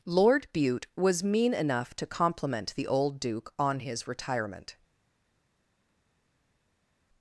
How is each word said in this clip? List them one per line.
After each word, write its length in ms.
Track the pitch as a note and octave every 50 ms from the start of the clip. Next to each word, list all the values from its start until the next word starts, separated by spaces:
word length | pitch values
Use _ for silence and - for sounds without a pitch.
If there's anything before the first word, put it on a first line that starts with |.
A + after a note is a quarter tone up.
| _
Lord 420 | F#3 E3+ F#3 G3 A#3 C4+ D4 - -
Bute 360 | - E3 C#3+ B2+ B2 A#2 - _ _
was 280 | - F3+ F#3+ F#3 E3+ F#3
mean 300 | G3+ G3+ A3 A#3 B3 B3
enough 400 | - D#3 D3 B2+ A#2+ B2 - -
to 100 | - D#3
compliment 680 | - - - F3 E3+ E3+ - - C#3 B2+ A2 F#2+ - -
the 140 | - -
old 320 | - C3 C3+ C#3 C#3+ C#3 C#3
duke 340 | - B2 A2 A2+ _ - _ -
on 220 | C#3+ C#3 C3+ C3
his 260 | A2+ C3+ A#2+ A2+ -
retirement. 680 | - B2 - - - C3 A#2+ G#2+ G2+ F#2 F2 E2+ - - _ _ _ _ _ _ _ _ _ _ _ _ _ _ _ _ _ _ _ _ _ _ _ _ _ _ _ _ _ _ _ _ _ _ _ _ _ _ _ _ _ _ _ _ _ _ _ _ _